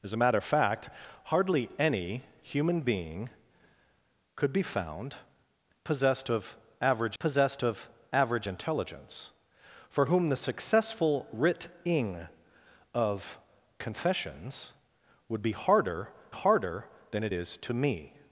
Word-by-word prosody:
As 100 +1 -9
a - - -2
matter 120 0 +5
of - - -1
fact, - - +2 0.4
hardly 185 -11 +2
any 125 - +1 0.2
human 165 +4 0
being 100 - -2 1.1
could 145 -2 +1
be 195 - +2
found, 85 - -5 0.7
possessed 135 -3 +2
of 115 -4 -2 0.2
average 115 -1 +2
possessed 140 -3 +2
of 115 -4 -1 0.2
average 115 -3 +3
intelligence, 90 -3 -5 0.6
for 140 -1 +3
whom 175 0 +4
the 135 - +2
successful 215 - +2
writ 170 +8 +1 0.2
ing 110 - 0 0.7
of 105 -5 -1 0.4
confessions - - -3 0.6
would 110 -2 -3
be 110 0 0
harder - - +3 0.2
harder - - +2 0.3
than 105 +1 -2
it 105 -3 -1
is 85 -1 -4
to 120 - -4
me. 120 - -1
125 Hz, 120 wpm, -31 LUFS, 105-150 Hz, 1.1 s, matter